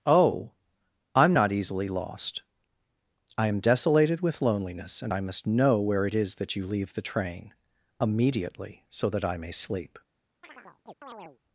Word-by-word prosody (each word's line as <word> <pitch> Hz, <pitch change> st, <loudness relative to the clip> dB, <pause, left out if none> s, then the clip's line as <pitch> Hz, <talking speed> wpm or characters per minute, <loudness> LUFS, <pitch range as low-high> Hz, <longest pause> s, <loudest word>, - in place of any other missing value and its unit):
"Oh, -, -, +4 dB, 0.6 s
I'm 170 Hz, +7 st, +6 dB
not 105 Hz, -, +4 dB
easily 100 Hz, -1 st, -2 dB
lost." 95 Hz, -1 st, -4 dB, 0.9 s
"I 110 Hz, 0 st, +1 dB
am 105 Hz, -1 st, -1 dB
desolated 155 Hz, -, +4 dB
with 170 Hz, -3 st, -2 dB
loneliness 100 Hz, -, -1 dB
and -, -, -4 dB
I 95 Hz, +1 st, -2 dB
must 95 Hz, +1 st, -4 dB
know 120 Hz, 0 st, +3 dB
where 100 Hz, -1 st, 0 dB
it 100 Hz, -, -4 dB
is 105 Hz, -2 st, +1 dB
that 100 Hz, -, -4 dB
you 95 Hz, -2 st, -6 dB
leave 100 Hz, -1 st, -5 dB
the -, -, -6 dB
train, 100 Hz, 0 st, -6 dB, 0.4 s
immediately, 115 Hz, -3 st, -2 dB
so -, -, -1 dB
that -, -, -3 dB
I 90 Hz, 0 st, -3 dB
may 85 Hz, +1 st, -11 dB
sleep." -, -, -1 dB
105 Hz, 145 wpm, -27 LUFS, 95-120 Hz, 0.9 s, I'm